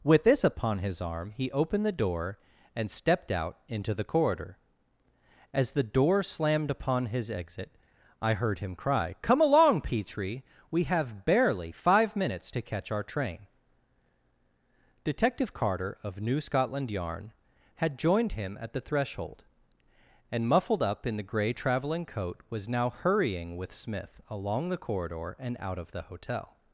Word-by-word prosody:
With 155 +1 +7
this 260 +4 +7
upon 110 -4 +2
his 95 -2 -4
arm 85 +2 -6
he 130 +1 -3
opened 160 +10 +1
the 215 - +3
door 95 - -2 0.4
and 110 -2 -2
stepped - - +1
out - - -2
into 110 -1 -3
the 105 0 -4
corridor. 165 0 0 1.0
As 135 -3 +1
the 140 - +3
door 140 - +4
slammed 155 -5 +1
upon 130 -2 -1
his 115 0 -3
exit, 90 -6 -7 0.5
I 110 0 +3
heard 110 -1 -1
him 95 -3 -7
cry: 140 +5 0
"Come 245 +7 +5
along, 300 -1 +8
Petrie! 110 +2 -4 0.3
we 170 +1 +2
have 125 - -1
barely 85 -2 +4
five 210 - +5
minutes 195 -2 -2
to 120 - -3
catch 110 -3 -7
our 105 -1 -1
train." 105 - -5 1.6
Detective 235 - +1
Carter 95 -2 -2
of 100 -1 -8
New 125 +7 0
Scotland 135 -2 0
Yarn 95 +2 -5 0.4
had 155 -6 -1
joined 205 +7 +3
him 100 -1 -6
at 115 - -10
the 135 - -3
threshold, 140 0 -3 0.8
and 115 0 -1
muffled 185 - +4
up 105 +3 -1
in 115 - -1
the 105 - -4
gray 105 +3 0
traveling 140 +7 -1
coat 90 - -6
was 110 -3 -6
now 120 0 +1
hurrying 95 - 0
with 95 0 -8
Smith - - -7
along 105 - -3
the 180 - 0
corridor 85 - -5
and 120 -2 -5
out 95 -2 -5
of 85 - -11
the - - -7
hotel. - - -8
120 Hz, 160 wpm, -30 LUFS, 100-155 Hz, 1.6 s, along